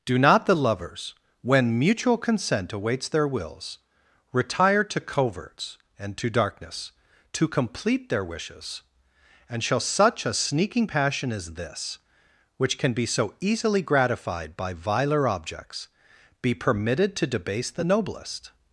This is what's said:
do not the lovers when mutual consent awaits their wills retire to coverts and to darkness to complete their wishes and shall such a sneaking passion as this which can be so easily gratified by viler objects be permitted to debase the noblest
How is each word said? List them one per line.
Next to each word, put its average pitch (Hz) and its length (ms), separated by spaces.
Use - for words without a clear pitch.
do 127 140
not 160 300
the 196 80
lovers 110 580
when 120 340
mutual 220 400
consent 160 560
awaits 110 340
their 151 200
wills 92 500
retire 196 500
to 202 160
coverts - 760
and 101 180
to 117 140
darkness - 600
to 160 140
complete 214 640
their 104 160
wishes 82 560
and 117 160
shall 131 160
such - 460
a 117 80
sneaking 175 540
passion 139 480
as 85 220
this - 420
which - 220
can 131 160
be 117 120
so 110 360
easily 208 400
gratified 113 760
by 92 180
viler 123 540
objects - 640
be 123 120
permitted 127 640
to 160 100
debase 113 440
the 170 140
noblest - 680